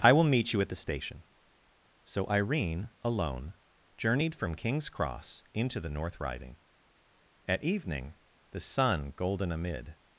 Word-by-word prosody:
I 120 +2 +13
will 160 +4 +9
meet 125 -7 +5
you 105 - +4
at 100 - 0
the - - -2
station." - - -4 0.8
So 95 -1 -1
Irene, 100 - +1
alone, 85 - -1 0.4
journeyed 140 +9 +3
from 80 - -3
King's 135 - 0
Cross - - -3
into 125 +4 0
the 80 -2 -6
North 80 +4 -5
Riding. 65 -3 -6 0.9
At 95 +1 +2
evening, 85 - -2 0.4
the - - -6
sun 95 - +3
golden 95 +1 -1
amid 80 -1 -5
95 Hz, 140 wpm, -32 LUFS, 80-120 Hz, 0.9 s, I